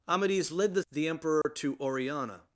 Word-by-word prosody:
Amadis 185 -1 +2
led 195 +4 +2
the 195 -1 +2
the 150 +3 0
emperor 160 -1 +1
to 145 -2 -3
Oriana. 135 - -3
155 Hz, 165 wpm, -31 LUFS, 135-180 Hz, -, Amadis